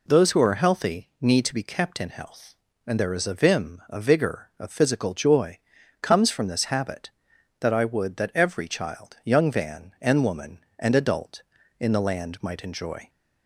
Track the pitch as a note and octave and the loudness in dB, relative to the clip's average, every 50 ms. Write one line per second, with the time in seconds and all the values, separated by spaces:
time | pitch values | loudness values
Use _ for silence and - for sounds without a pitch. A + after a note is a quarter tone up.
0 | _ - D3 D#3+ F#3 F3 - F3 B2+ G#2 G2 - F3+ F3+ F#3 - - F#2+ E2 F2 | _ 4 6 6 6 6 4 4 4 4 4 2 2 0 2 0 -2 -6 -6 -6
1 | - _ _ _ B2+ B2 B2+ B2+ B2 - - A2+ G#2 - - - F3 F3 _ - | -12 _ _ _ 2 4 4 4 2 0 -6 -6 -8 -6 -4 -4 -4 -4 _ -10
2 | F#2 F2 - - D#2 - - - - - _ _ _ _ _ _ _ A#2+ A#2 G#2+ | -10 -10 -10 -14 -16 -16 -18 -20 -20 -20 _ _ _ _ _ _ _ -4 -2 -2
3 | G2+ F2+ F#2 F2 - G#2 F#2 - C#3+ F3 G3 C#3 E2+ D#2 E2+ F2 - - - G#2+ | 0 -2 -2 -4 -6 -6 -2 2 4 4 4 2 -2 -6 -12 -18 -16 -12 -12 -4
4 | G#2 B2+ D#3 D#3+ C#3 E2+ - - - _ _ _ - - - - D#3+ C3 B2 - | 4 4 4 4 4 -4 -4 -8 -16 _ _ _ -16 -16 0 0 0 0 0 -4
5 | - - F#2 - - C#3+ D3+ C#3 G2 E2+ F2+ _ _ _ _ _ _ _ _ _ | -4 -6 -6 0 4 4 4 4 2 -4 -10 _ _ _ _ _ _ _ _ _
6 | - - E3 F#3+ A3+ A3 - - A2 F#2+ E2+ - - - - E3 E3+ - - - | 0 2 2 4 4 0 -2 -4 -6 -4 -4 -4 -4 -2 -4 -4 -4 -6 -10 -14
7 | - - _ _ _ _ _ _ _ _ _ _ - A#2 A2 A2+ A#2 A2+ A#2+ A2 | -18 -20 _ _ _ _ _ _ _ _ _ _ 0 0 2 2 0 0 -2 -4
8 | F#2+ F#2+ F#2 - G#2 G2 _ E3 F3 F3 - - E2+ E2+ - - F#2 D#2 - - | -4 -4 -4 -6 -6 -4 _ 0 0 0 0 -8 -8 -8 -8 -8 -8 -8 -8 -12
9 | - _ - _ _ A2+ A#2+ D3 E3 D#3 B2 - D#2+ D2+ D#2 E2 E2 F#2 _ _ | -16 _ -20 _ _ 2 4 4 4 2 0 -2 -4 -4 -10 -14 -16 -20 _ _
10 | - B2 C3+ D3 C3+ G#2+ F2 D2+ C#2 D2+ F2+ - _ _ _ - - A2+ B2 C#3 | -2 0 2 2 2 0 -2 -6 -10 -14 -16 -20 _ _ _ -4 0 2 2 4
11 | C#3 - F2+ D#2+ D#2+ _ - - _ _ _ _ _ _ _ _ B2 A2+ A2 G#2 | 2 2 -2 -2 -6 _ -20 -20 _ _ _ _ _ _ _ _ -2 0 0 2
12 | G2+ G2 F#2 F2+ E2+ E2+ E2+ - - F2+ F2 - - F#2 E2+ - F2+ E2 D#2+ D#2 | 0 0 -2 -4 -6 -10 -10 -8 -8 -8 -8 -8 -10 -12 -10 -8 -8 -10 -10 -12
13 | - _ _ _ _ _ _ _ _ | -14 _ _ _ _ _ _ _ _